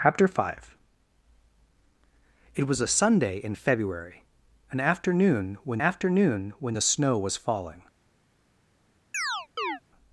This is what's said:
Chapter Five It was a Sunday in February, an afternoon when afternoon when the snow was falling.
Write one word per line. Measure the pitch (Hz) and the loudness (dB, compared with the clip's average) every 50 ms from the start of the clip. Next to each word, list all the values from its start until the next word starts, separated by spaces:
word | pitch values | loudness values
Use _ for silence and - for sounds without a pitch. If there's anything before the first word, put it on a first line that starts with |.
Chapter | - 147 - - 196 | 4 4 4 4 2
Five | 185 - - 101 87 - - - - - _ _ _ _ _ _ _ _ _ _ _ _ _ _ _ _ _ _ _ _ _ _ _ _ _ _ _ _ _ _ _ _ _ _ _ - | 2 2 -4 -4 -4 -8 -12 -18 -20 -20 _ _ _ _ _ _ _ _ _ _ _ _ _ _ _ _ _ _ _ _ _ _ _ _ _ _ _ _ _ _ _ _ _ _ _ -4
It | - 143 | -4 -2
was | 135 143 123 | 0 0 0
a | 120 | 0
Sunday | - - - 196 226 233 190 131 98 92 | 0 2 2 4 4 4 4 2 0 -4
in | 101 - 107 104 | -6 -8 -8 -10
February, | - - 147 131 113 107 98 90 85 82 87 - - _ _ _ _ _ _ _ _ _ _ | -2 2 2 2 2 0 -4 -4 -8 -10 -14 -20 -20 _ _ _ _ _ _ _ _ _ _
an | - 131 | -6 -2
afternoon | 135 156 180 - - 185 180 175 190 196 147 107 92 95 101 - _ | 0 0 0 0 0 0 2 4 4 4 4 2 0 -6 -8 -10 _
when | 135 117 | -6 -4
afternoon | 110 147 170 185 - - 160 175 196 202 160 110 98 98 104 - _ | 0 0 -2 -2 -2 -2 0 2 4 4 2 2 0 -4 -8 -10 _
when | 139 120 | -6 -4
the | 113 107 | -4 -2
snow | - - - - 143 135 123 107 | -2 -2 0 0 2 2 2 0
was | 98 98 - | 0 -2 -6
falling. | - - - 113 101 90 82 78 87 - - _ _ _ _ _ _ _ _ _ _ _ _ _ _ _ _ _ _ _ _ _ _ _ _ - - - - 466 392 330 _ _ 494 427 453 415 - _ _ _ _ _ _ | -4 -4 -4 -4 -4 -6 -10 -14 -18 -20 -20 _ _ _ _ _ _ _ _ _ _ _ _ _ _ _ _ _ _ _ _ _ _ _ _ -10 -6 -6 -4 -6 -6 -8 _ _ -6 -4 -4 -6 -8 _ _ _ _ _ _